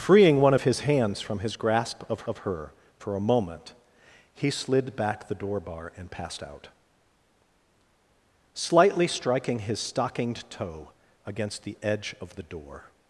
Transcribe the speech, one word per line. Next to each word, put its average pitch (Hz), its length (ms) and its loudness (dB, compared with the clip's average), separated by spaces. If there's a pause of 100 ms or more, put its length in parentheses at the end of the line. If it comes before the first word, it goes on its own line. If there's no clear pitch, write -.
Freeing 170 400 8
one 139 140 8
of 131 100 4
his 123 160 2
hands 120 400 0
from 104 200 -6
his 104 180 -4
grasp 113 500 0
of 110 180 -6
of 113 220 -6
her 80 240 -6 (260)
for 101 180 -6
a 98 100 -2
moment, 98 480 0 (580)
he - 180 -2
slid 131 460 0
back 104 320 -4
the 104 60 -6
door 98 260 -4
bar 85 380 -12
and 90 120 -14
passed - 320 -10
out, 71 280 -16 (1800)
slightly 175 540 4
striking 127 520 -2
his 101 180 -4
stockinged 123 720 -4
toe 80 420 -10 (340)
against 104 380 -8
the 104 180 -10
edge 104 400 -2
of 90 140 -14
the 95 80 -12
door. 71 480 -16 (180)